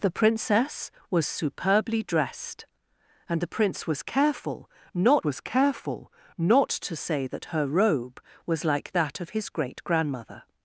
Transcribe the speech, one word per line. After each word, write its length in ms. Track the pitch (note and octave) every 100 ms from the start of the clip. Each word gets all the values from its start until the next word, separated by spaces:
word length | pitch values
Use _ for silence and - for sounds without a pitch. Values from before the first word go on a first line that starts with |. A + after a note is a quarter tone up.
The 80 | F#3+
Princess 800 | - A3 A3 - G#3+ B3+ - - _ _
was 160 | F3 -
superbly 720 | - D3+ - G3 G3+ A3 A3
dressed, 640 | G#3 E3 B2+ - - - - _ _ _ _ _ -
and 100 | E3+
the 60 |
Prince 400 | E3 - G#3 F3
was 160 | - D3
careful 680 | - C4+ D4+ C#4 D#3 B2+ - _ -
not 280 | F3 G3 C#4+
was 160 | D3+ -
careful 720 | - B3+ C#4+ C4 - B2 - _ - -
not 300 | E3+ B3+ -
to 260 | - - D#3+
say 320 | - D3+ C3
that 180 | - -
her 140 | D#3+ C#3
robe 520 | D#3+ G#3+ D3 B2 - _ - -
was 160 | D#3+
like 260 | D#3+ C#3+ -
that 260 | F3+ D#3 -
of 100 | F3
his 180 | A3 -
great 320 | - B2+ -
grandmother. 580 | - E3 D3+ C3 A2 A2+ - _